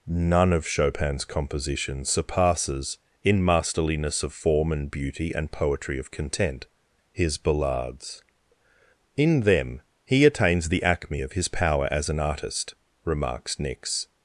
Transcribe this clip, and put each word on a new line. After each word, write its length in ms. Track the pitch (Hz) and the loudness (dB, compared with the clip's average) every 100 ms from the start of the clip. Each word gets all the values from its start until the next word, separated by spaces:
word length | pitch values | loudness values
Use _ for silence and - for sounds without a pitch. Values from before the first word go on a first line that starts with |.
| - | -4
"None 440 | 85 85 87 92 | 0 4 6 6
of 140 | 85 | 2
Chopin's 600 | - - 73 - 73 69 | 0 0 0 0 -4 -4
compositions 840 | - - 71 73 71 67 - 69 67 | -6 -6 -4 -6 -6 -6 -6 -6 -4
surpasses 880 | - - - 90 82 - 69 67 - _ _ | -4 -2 2 2 2 -2 -6 -8 -12 _ _
in 220 | 98 101 | 2 4
masterliness 800 | 90 85 - - 80 78 76 - | 4 4 2 -2 -2 -2 -2 -4
of 100 | 73 | -6
form 380 | - 82 76 80 | -2 2 2 2
and 180 | 76 71 | -2 -4
beauty 420 | 71 69 - 82 | -6 -8 -6 -6
and 180 | - 78 | -4 -6
poetry 480 | - 76 69 - 65 | -4 -2 -2 -6 -8
of 120 | - | -8
content 540 | - 73 - 90 65 - _ _ _ _ | -8 -8 -2 -4 -4 -16 _ _ _ _
his 260 | - 85 - | -2 -2 0
ballades. 840 | 82 76 71 64 62 65 - - _ _ _ _ _ _ _ _ _ - | 0 0 0 -2 -6 -10 -16 -18 _ _ _ _ _ _ _ _ _ 0
In 260 | 156 151 | 2 4
them 400 | 104 85 64 65 _ _ | 4 4 2 -10 _ _
he 200 | _ 135 | _ 6
attains 440 | 147 - 92 87 80 | 6 6 4 4 2
the 140 | 90 | 2
acme 400 | 90 85 - 71 | 2 0 -2 -6
of 120 | 65 | -4
his 160 | 92 87 | -4 -4
power 420 | - 85 73 69 | 0 2 2 0
as 200 | 73 73 | -2 -2
an 100 | 76 | 0
artist," 540 | 76 71 - - - _ _ _ | -2 -2 -6 -8 -10 _ _ _
remarks 520 | 82 78 67 60 - - | -4 -2 -2 -6 -8 -6
Niecks. 500 | 71 64 - - - _ | -6 -6 -6 -6 -8 _